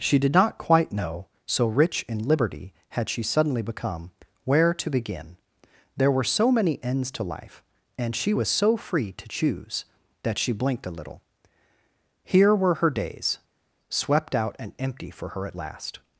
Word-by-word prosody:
She 140 - +4
did 140 +1 +2
not 190 +5 +5
quite 165 0 +4
know, 85 -3 -5 0.2
so 120 - +2
rich 150 +9 +2
in 110 0 -4
liberty 120 -10 0 0.2
had 120 -2 -3
she 115 - -2
suddenly 140 +1 +2
become, 90 -6 -6 0.4
where 160 +6 +5
to 170 - -4
begin. 90 - -5 0.6
There 135 +1 +4
were 130 -1 +2
so 225 - +4
many 195 - +1
ends 130 +1 -2
to 110 - -5
life, 90 - -10 0.4
and 115 -2 -2
she 205 - +1
was 210 - +1
so 215 +3 +5
free 150 - -3
to - - -15
choose - - -2 0.4
that - - -2
she 120 - +1
blinked 125 -1 -2
a - - -4
little. 75 -3 -12 1.0
Here 200 +3 +6
were 185 -4 +3
her 165 0 +3
days, 135 - -2 0.5
swept 150 +2 +1
out 110 -2 -1
and 105 - -10
empty 130 0 -6
for - - -10
her - - -6
at - - -11
last. - - -8
130 Hz, 175 wpm, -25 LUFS, 110-165 Hz, 1.0 s, Here